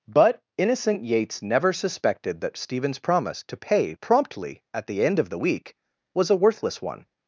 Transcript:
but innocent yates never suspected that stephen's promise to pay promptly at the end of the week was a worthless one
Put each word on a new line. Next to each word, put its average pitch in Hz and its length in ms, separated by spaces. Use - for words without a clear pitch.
but 160 340
innocent 214 460
yates 113 400
never 131 280
suspected 107 720
that 92 160
stephen's 131 400
promise 170 460
to - 120
pay 131 380
promptly 95 720
at 113 140
the 104 160
end 175 160
of 104 100
the 87 100
week 143 360
was 180 160
a 196 60
worthless 202 440
one 67 240